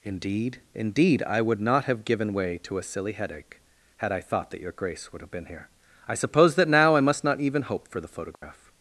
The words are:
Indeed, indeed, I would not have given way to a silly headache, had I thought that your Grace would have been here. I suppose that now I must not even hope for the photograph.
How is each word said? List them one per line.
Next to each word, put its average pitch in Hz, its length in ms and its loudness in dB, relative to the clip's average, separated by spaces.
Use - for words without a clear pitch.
Indeed, 101 580 -4
indeed, 117 500 2
I 107 180 0
would 110 180 0
not 123 260 2
have 117 200 -2
given 107 280 0
way 90 280 -2
to 95 160 -6
a 87 60 -4
silly 101 300 -6
headache, 80 460 -10
had 104 140 -2
I 92 80 -2
thought 90 320 -4
that 92 80 -12
your 90 120 -10
Grace - 400 -8
would - 100 -16
have 82 100 -16
been 85 160 -10
here. 82 220 -16
I 113 80 -4
suppose 151 400 6
that 175 140 4
now 151 280 6
I 143 40 6
must 143 240 2
not 143 160 0
even 139 220 -2
hope - 260 -8
for 92 120 -8
the 78 80 -14
photograph. - 640 -16